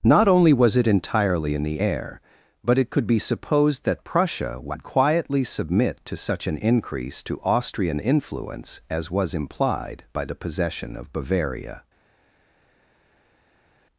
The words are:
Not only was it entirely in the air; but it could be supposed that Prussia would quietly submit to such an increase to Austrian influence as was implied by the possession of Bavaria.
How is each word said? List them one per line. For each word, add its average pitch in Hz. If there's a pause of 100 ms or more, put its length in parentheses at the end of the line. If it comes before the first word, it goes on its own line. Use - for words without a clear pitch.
Not 160
only 180
was 120
it 120
entirely 92
in 73
the 76
air; 85 (420)
but 123
it 127
could 123
be 113
supposed 147
that -
Prussia 67
would 69
quietly 139
submit 95
to -
such -
an 78
increase 98
to -
Austrian 92
influence - (100)
as 82
was 90
implied 73 (100)
by 71
the -
possession 80
of 62
Bavaria. 67 (2250)